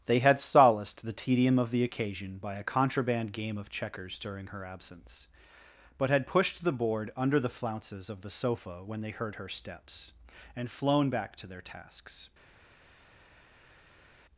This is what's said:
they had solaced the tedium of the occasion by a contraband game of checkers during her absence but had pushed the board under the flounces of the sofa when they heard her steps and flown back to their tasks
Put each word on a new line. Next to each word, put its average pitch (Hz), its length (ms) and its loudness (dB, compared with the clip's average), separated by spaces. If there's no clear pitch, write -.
they 120 140 4
had 139 200 8
solaced 113 640 6
the 110 80 -6
tedium 127 460 4
of 117 120 0
the 120 120 2
occasion 98 540 -4
by 98 180 -8
a 101 80 -8
contraband 120 720 0
game 107 240 -4
of 101 120 -10
checkers 98 480 -8
during 98 300 -10
her 98 180 -10
absence 90 600 -16
but 135 120 2
had 139 180 4
pushed - 360 2
the 170 80 2
board 110 440 0
under 139 240 2
the 123 100 0
flounces 107 600 -8
of 98 120 -10
the 101 80 -12
sofa 98 560 -2
when 107 160 -6
they 107 100 -6
heard 107 240 -6
her 95 140 -10
steps - 640 -12
and 123 160 -6
flown 143 380 2
back 110 260 -4
to - 120 -14
their 90 140 -12
tasks - 680 -16